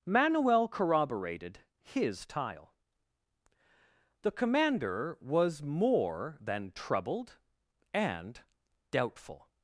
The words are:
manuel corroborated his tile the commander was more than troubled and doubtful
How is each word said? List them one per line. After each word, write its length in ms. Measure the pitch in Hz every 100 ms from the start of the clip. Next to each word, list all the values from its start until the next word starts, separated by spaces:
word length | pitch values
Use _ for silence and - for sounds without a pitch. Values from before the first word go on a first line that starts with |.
manuel 600 | - 220 302 320 262 233 226
corroborated 920 | - 175 160 143 113 90 85 87 - _ _
his 460 | - 269 151 92
tile 480 | - 151 123 78 78 _ _ _ _ _ _ _ _ _ _ _ _ _ _ _
the 100 | 214
commander 880 | - 240 277 311 233 110 95 156 -
was 400 | 127 160 175 151
more 760 | 143 156 233 214 92 82 135 151
than 340 | 107 104 98
troubled 640 | - - 98 95 202 247 - _ _ _ _ _
and 480 | 208 196 85 90 123 _ _ _ _ _
doubtful 580 | 135 123 - - - _ _